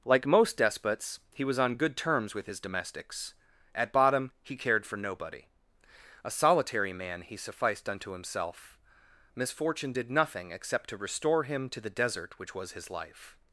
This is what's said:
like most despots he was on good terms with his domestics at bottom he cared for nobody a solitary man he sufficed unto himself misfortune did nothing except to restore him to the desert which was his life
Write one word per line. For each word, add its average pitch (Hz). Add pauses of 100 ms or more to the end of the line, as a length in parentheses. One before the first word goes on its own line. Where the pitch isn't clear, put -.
like 131
most 208
despots - (160)
he 139
was 135
on 123
good 147
terms 123
with 101
his 98
domestics - (400)
at 117
bottom 135 (100)
he -
cared 113
for -
nobody 95 (760)
a 113
solitary 127
man 90
he 101
sufficed -
unto 98
himself 90 (560)
misfortune 143
did 120
nothing 123
except -
to 110
restore 151
him 131
to 123
the 107
desert 101
which 92
was 92
his -
life - (160)